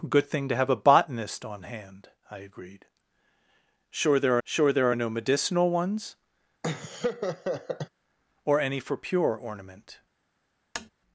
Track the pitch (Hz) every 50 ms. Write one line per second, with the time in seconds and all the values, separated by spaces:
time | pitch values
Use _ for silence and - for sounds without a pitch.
0 | - 127 - 143 139 - - 143 139 131 123 123 131 117 123 107 _ 143 139 160
1 | 175 - 131 117 110 - - - - 113 104 101 92 101 120 110 101 95 95 98
2 | - - _ _ _ - 107 98 101 98 _ 117 92 92 98 98 - _ _ _
3 | _ _ _ _ _ _ _ _ _ _ _ _ _ _ _ _ _ _ - -
4 | - 156 143 135 131 127 123 120 - - - - 151 143 131 135 131 123 123 120
5 | 120 113 110 117 107 131 135 143 - - 180 175 175 175 175 170 175 190 208 214
6 | - - - _ _ _ _ _ _ _ _ _ - 175 151 - - - - -
7 | - 240 - - 208 185 165 - - 190 160 139 - - - - 143 - _ _
8 | _ _ _ _ _ _ _ _ _ 147 143 151 143 135 139 135 - - 139 -
9 | - - 190 180 170 131 110 - 127 113 107 98 95 92 92 98 _ - - -
10 | _ _ _ _ _ _ _ _ _ _ _ _ _ _ _ - 226 _ _ _
11 | _ _